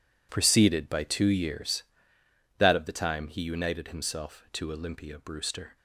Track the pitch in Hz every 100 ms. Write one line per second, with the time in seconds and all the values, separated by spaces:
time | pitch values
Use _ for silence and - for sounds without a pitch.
0 | _ _ _ - - 117 104 82 73 78
1 | 76 - 101 98 82 82 - - _ _
2 | _ _ _ _ _ _ 98 87 78 -
3 | 85 78 78 92 82 82 87 85 80 80
4 | - 80 76 - _ - 80 78 82 80
5 | 76 73 - 78 - - 87 _